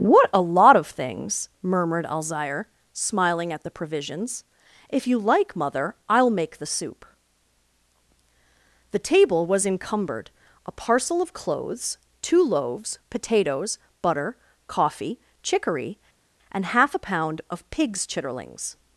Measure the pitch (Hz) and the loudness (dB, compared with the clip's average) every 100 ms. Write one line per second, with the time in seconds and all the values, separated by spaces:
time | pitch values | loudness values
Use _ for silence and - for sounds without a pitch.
0 | 196 415 539 196 175 175 226 226 156 - | 8 8 8 4 4 8 8 8 4 -8
1 | 127 95 156 - - _ 185 185 170 165 | -6 -6 -6 -8 -8 _ -2 0 0 -2
2 | 156 156 160 156 143 143 214 _ _ - | -2 -6 -6 -6 -6 -6 -8 _ _ -8
3 | - 202 175 170 170 151 165 - 160 151 | -4 0 2 0 -4 -6 -10 -10 -6 -6
4 | 147 160 233 - _ _ _ - _ 277 | -6 -8 -8 -10 _ _ _ -20 _ -4
5 | 247 247 202 311 - 175 143 135 156 - | 0 0 2 2 0 -2 -4 -2 -4 -6
6 | - 226 254 202 156 - 151 - 139 - | 0 4 4 2 -2 -6 -8 -6 -8 -12
7 | - _ _ _ _ _ _ _ _ _ | -20 _ _ _ _ _ _ _ _ _
8 | _ _ _ _ _ _ _ _ _ 202 | _ _ _ _ _ _ _ _ _ -8
9 | - 359 359 170 170 190 196 185 - 214 | 2 4 4 4 2 0 0 -2 -2 -4
10 | 175 110 - _ _ _ - - - 247 | -2 -6 -10 _ _ _ -16 -12 0 2
11 | - 339 359 - - 135 131 240 - - | 2 -2 -4 -6 -6 -4 -6 -8 -8 -10
12 | _ _ - 339 320 151 127 123 220 - | _ _ 2 2 4 2 0 -6 -8 -12
13 | _ 240 - 220 156 135 202 - _ _ | _ -10 0 0 2 -2 -6 -8 _ _
14 | 175 147 156 - _ _ - - 151 - | -2 -2 -4 -10 _ _ -8 0 0 0
15 | 127 240 _ _ - 359 - 151 135 214 | -8 -8 _ _ -2 -2 0 -4 -6 -12
16 | _ _ _ _ _ 196 180 240 277 370 | _ _ _ _ _ -6 -2 2 2 0
17 | - 175 160 160 - 175 _ - 294 196 | -4 -2 -2 -6 -10 -14 _ -2 -2 -2
18 | - 180 143 123 64 - - - _ | -6 -6 -6 -8 -12 -12 -14 -14 _